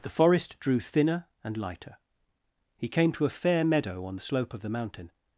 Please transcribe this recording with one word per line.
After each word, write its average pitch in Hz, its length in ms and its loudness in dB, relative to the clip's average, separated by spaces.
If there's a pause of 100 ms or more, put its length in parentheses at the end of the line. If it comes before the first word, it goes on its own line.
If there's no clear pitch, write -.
The - 80 -8
forest 170 500 4
drew 127 200 2
thinner 160 480 0 (160)
and 110 140 -6
lighter. 95 400 -8 (760)
He 120 120 -8
came 165 260 2
to 151 120 0
a 131 40 0
fair 170 340 0
meadow 110 420 0
on 95 100 -8
the 95 80 -8
slope 127 320 -4
of 104 80 -10
the 110 80 -8
mountain. 107 420 -8 (260)